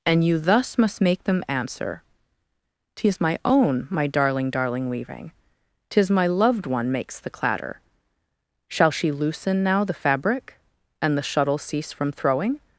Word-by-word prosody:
And 165 0 +4
you 165 -1 +3
thus 210 +13 +2
must 220 -2 +2
make 185 -2 +2
them 185 -3 +1
answer: - - -5 0.9
''Tis 205 -5 0
my 160 -1 +1
own, 250 - +3
my 150 -6 0
darling 135 -2 +1
darling, 130 -1 -2
weaving, 125 -1 -8 0.6
'Tis 200 -2 +3
my 190 -2 +3
loved 205 +5 +2
one 125 -2 -2
makes 130 -2 -5
the - - -9
clatter, - - -4 0.9
Shall 160 - +4
she 155 +1 -1
loosen 160 +6 -2
now 190 +1 +2
the 180 - -3
fabric, 145 - -1 0.4
And 150 -2 +2
the 145 - -3
shuttle 140 -1 +1
cease 150 +1 -6
from 145 0 -4
throwing?' 205 - -1
160 Hz, 155 wpm, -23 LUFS, 140-195 Hz, 0.9 s, And